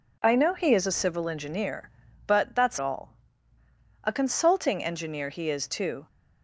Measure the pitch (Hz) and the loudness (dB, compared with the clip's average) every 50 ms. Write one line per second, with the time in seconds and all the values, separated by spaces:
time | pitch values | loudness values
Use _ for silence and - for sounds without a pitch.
0 | _ _ _ _ - 226 240 254 285 339 381 359 359 311 240 190 180 196 180 - | _ _ _ _ 2 4 4 4 4 2 0 0 4 4 4 4 4 0 -2 0
1 | - 175 160 170 170 165 160 151 143 147 156 196 214 151 135 - - - - - | -2 -2 -2 -2 -4 -4 -6 -6 -8 -6 -6 -4 -4 -4 -6 -10 -14 -18 -20 -20
2 | - - - - - - 208 208 - - - 247 247 240 - - 139 139 - - | -20 -20 -20 -20 0 2 2 2 2 0 0 0 0 2 0 -2 -4 -4 -4 -6
3 | - - _ _ _ _ _ _ _ _ _ _ _ _ _ _ _ _ _ _ | -10 -18 _ _ _ _ _ _ _ _ _ _ _ _ _ _ _ _ _ _
4 | - 220 214 - 269 254 - - - 330 381 381 - 277 208 170 - 165 170 156 | -4 -4 0 0 -2 -2 0 2 4 4 4 4 2 -2 -2 0 -4 -6 -6 -6
5 | 165 160 151 147 143 139 - 175 165 156 147 143 139 - - - 202 165 - 139 | -8 -6 -6 -6 -6 -6 -6 -4 -2 -2 -2 -2 -4 -8 -6 -4 -4 -4 -4 -6
6 | 156 _ _ _ _ _ _ _ | -12 _ _ _ _ _ _ _